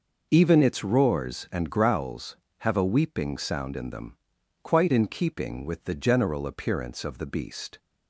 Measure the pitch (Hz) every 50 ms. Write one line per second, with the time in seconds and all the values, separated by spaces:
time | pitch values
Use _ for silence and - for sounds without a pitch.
0 | _ _ _ _ _ _ - 160 180 151 170 151 143 120 - - - 95 104 131
1 | 143 123 95 73 64 64 62 - - - - 90 85 80 - 107 107 117 110 78
2 | 67 64 58 57 - - - _ _ _ _ _ - 113 107 101 92 95 101 139
3 | 160 - _ - 76 71 69 67 - - 82 71 67 65 - 67 62 62 58 55
4 | 57 57 - _ _ _ _ _ _ _ _ _ _ - - 160 180 175 139 117
5 | 110 - - - 180 160 - - 65 57 58 64 67 76 82 - _ - 90 73
6 | - 120 123 127 110 90 76 71 71 71 - - - 120 101 73 62 62 62 -
7 | - 78 67 69 80 69 - 82 64 52 - - - - - _ _ _ _ _
8 | _